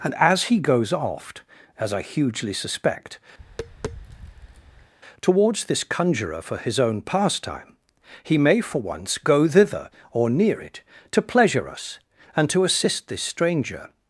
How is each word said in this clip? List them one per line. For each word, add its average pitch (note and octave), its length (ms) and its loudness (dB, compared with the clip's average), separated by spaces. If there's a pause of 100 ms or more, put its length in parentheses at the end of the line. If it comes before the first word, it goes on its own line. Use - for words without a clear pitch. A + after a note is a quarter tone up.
"And D3+ 120 -4
as F3+ 280 4
he A#3+ 140 2
goes B2+ 340 2
oft C#3 520 -6 (340)
(as G#2 160 -4
I G2 80 -2
hugely A#2 520 -2
suspect) - 680 -6 (2000)
towards G3+ 460 2
this - 180 -2
conjurer G#2+ 580 -2
for G#2+ 180 -8
his A2 200 -4
own A2+ 240 2
pastime, - 760 -4 (460)
he D#3+ 160 0
may D#3 240 4
for B2+ 220 -4
once E2 340 -6
go D3 300 4
thither, F3+ 420 4 (220)
or A#2 180 2
near F3 320 2
it, - 200 -16 (280)
to G#3+ 140 2
pleasure E3 440 2
us, - 300 -14 (380)
and D3+ 160 2
to F#3 140 2
assist - 420 -2
this - 160 -10
stranger. G#2+ 680 -2 (200)